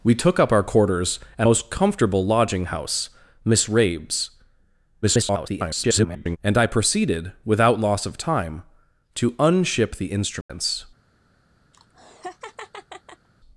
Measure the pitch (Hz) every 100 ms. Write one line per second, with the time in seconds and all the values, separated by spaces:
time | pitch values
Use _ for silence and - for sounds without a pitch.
0 | 117 120 175 180 143 110 95 113 101 90
1 | 90 - - - 113 117 - - 196 196
2 | 107 95 95 113 110 95 90 80 65 -
3 | - _ _ _ 110 110 - 110 104 82
4 | 76 - - _ _ _ _ _ _ _
5 | 107 120 - 98 - 92 85 - 120 107
6 | 104 76 85 85 104 110 113 113 101 208
7 | 190 82 90 - - 104 117 110 104 101
8 | 92 - - 147 85 78 - _ _ _
9 | _ - 120 - 151 180 175 - 107 -
10 | 95 101 101 - - 87 - - - _
11 | _ _ _ _ _ _ _ _ _ _
12 | - - 359 - 427 - 440 415 _ -
13 | - - _ _ -